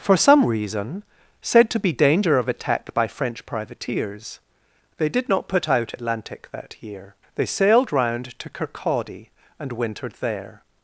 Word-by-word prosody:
For 195 -2 +5
some 285 - +7
reason, 110 - -4 0.4
said 235 -1 +6
to 225 - -1
be 185 -6 0
danger 150 - +4
of 125 - -3
attack - - -3
by - - +2
French 120 -3 -6
privateers, 110 -1 -6 0.6
they 155 - 0
did 250 +6 -2
not 190 -1 +1
put 185 -5 -1
out 120 -4 +1
Atlantic 115 -2 -7
that - - -12
year; 100 -2 -13 0.2
they - - -1
sailed 225 +6 +3
round 125 0 -1
to - - -10
Kirkcaldy - - -5 0.3
and 135 -4 -7
wintered 115 -3 -5
there. - - -6
125 Hz, 155 wpm, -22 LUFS, -, 0.6 s, some